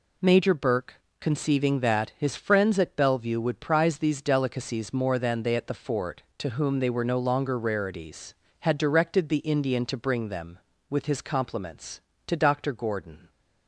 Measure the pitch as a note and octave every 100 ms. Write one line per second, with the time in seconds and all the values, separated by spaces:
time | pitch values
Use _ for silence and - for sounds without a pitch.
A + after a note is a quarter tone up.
0 | _ _ F#3 F#3 G3 D#3+ C3+ B2 - -
1 | _ _ E3 D3 - C#3+ C#3 C#3 A#2+ G#2+
2 | A2 _ C#3+ - - G3 G#3+ G3 F3+ -
3 | C#3 C3 A#2 A2+ A#2 A2 - D#3 E3 D3
4 | D#3 C#3 D3 C3+ C3 C3 - A2+ G#2+ C3
5 | C3 B2+ A#2+ A#2 A#2 A#2 - B2 - A2
6 | F2 - _ - C#3 A#2 C#3+ C3+ B2+ A#2+
7 | A#2+ B2+ B2 B2+ C3 B2+ A2+ G#2+ G2 F2+
8 | D#2+ - - _ _ _ E3 D3 D3 D#3+
9 | E3+ G3 D3+ D3 D#3 D3+ C#3 B2 A#2+ B2
10 | C3+ B2 A2 F#2 E2+ F2+ _ _ _ C#3+
11 | - C#3 - C3+ B2+ A2 F2+ D#2 - -
12 | _ _ - D#3 D3+ C#3+ D3+ A#2 A2+ G2+
13 | E2 D#2 - _ _ _